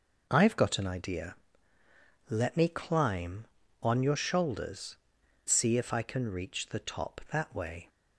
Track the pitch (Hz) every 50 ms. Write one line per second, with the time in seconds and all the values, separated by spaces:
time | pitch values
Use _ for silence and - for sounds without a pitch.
0 | _ _ _ _ _ _ - 143 196 220 - - 131 - - - 98 95 90 90
1 | - - 90 80 82 87 - - _ _ _ _ _ _ _ _ _ _ - -
2 | - - _ _ _ - 113 110 120 131 - 165 165 170 - - - - 165 160
3 | 147 117 98 87 85 87 90 107 110 - _ _ _ _ _ _ - 117 120 127
4 | 127 139 147 - - - - 180 175 151 110 - 80 82 - - - - - _
5 | _ _ _ _ _ _ _ _ _ - - - - 113 117 123 120 - - 117
6 | 113 - - 131 123 110 92 90 90 - - - - - - 107 - - - -
7 | 73 - _ - - - - 156 - - - - 87 80 82 85 - - _ _
8 | _ _ _